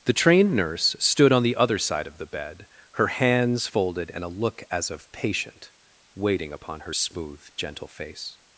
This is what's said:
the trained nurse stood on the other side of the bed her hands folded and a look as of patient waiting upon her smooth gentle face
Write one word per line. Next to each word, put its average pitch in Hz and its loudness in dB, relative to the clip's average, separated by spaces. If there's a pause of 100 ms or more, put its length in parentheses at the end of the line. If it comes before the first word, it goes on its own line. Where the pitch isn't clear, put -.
the 123 2
trained 180 6
nurse 85 0
stood - 6
on 123 4
the 120 2
other 113 2
side - -2
of 76 -18
the 85 -8
bed 76 -10 (260)
her 107 2
hands 123 2
folded 90 -2
and 87 -8
a 87 -6
look 104 -4
as 87 -4
of - -14
patient - -6 (420)
waiting 95 -2
upon 78 -12
her 82 -12
smooth 78 -8
gentle 76 -10
face - -16 (200)